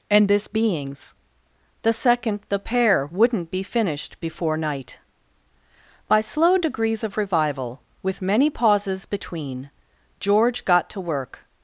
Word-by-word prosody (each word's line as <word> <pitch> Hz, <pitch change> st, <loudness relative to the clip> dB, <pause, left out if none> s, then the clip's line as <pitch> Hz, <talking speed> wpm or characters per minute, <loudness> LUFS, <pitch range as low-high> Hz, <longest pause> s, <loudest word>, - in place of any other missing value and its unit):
and 210 Hz, 0 st, +6 dB
this 205 Hz, +1 st, +2 dB
beings 165 Hz, -11 st, -2 dB, 0.7 s
the 225 Hz, -, +4 dB
second, 230 Hz, -3 st, +1 dB
the 200 Hz, -, 0 dB
pair 220 Hz, -, +2 dB
wouldn't 200 Hz, -2 st, +1 dB
be 185 Hz, +1 st, -3 dB
finished 195 Hz, -10 st, -2 dB
before 165 Hz, -1 st, -2 dB
night! 145 Hz, -5 st, -5 dB, 1.1 s
By 215 Hz, -, +6 dB
slow 330 Hz, +11 st, +3 dB
degrees 225 Hz, -10 st, -1 dB
of 210 Hz, -3 st, -4 dB
revival, 150 Hz, -, -1 dB, 0.2 s
with 190 Hz, 0 st, -3 dB
many 210 Hz, +11 st, +3 dB
pauses 205 Hz, -7 st, +1 dB
between, 140 Hz, -9 st, -6 dB, 0.5 s
George 220 Hz, +4 st, +2 dB
got 175 Hz, -1 st, +3 dB
to 200 Hz, -, -7 dB
work. 145 Hz, -8 st, -5 dB
200 Hz, 130 wpm, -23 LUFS, 160-225 Hz, 1.1 s, and